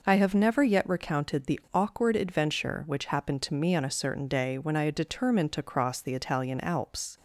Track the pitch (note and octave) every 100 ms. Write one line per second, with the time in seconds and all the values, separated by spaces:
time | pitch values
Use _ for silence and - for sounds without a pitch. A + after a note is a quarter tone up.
0 | - G3 G3 G3+ A3 A3+ C#4 F#3+ - F3+
1 | - D3 D3 D3 C#3 D3+ _ F#3 G#3 -
2 | A#3 A3 F3+ D#3+ D3+ - - - D#3 C#3+
3 | - C#3+ - C#3 - C#3+ E3+ F3 C3+ -
4 | C3+ - C#3 C#3 B2+ C3+ D#3 D#3 D3+ D3
5 | D#3 - B3+ A3+ D3+ - - C#3+ B2 -
6 | - C3 - C3 C3 C3 - F3 - -
7 | - -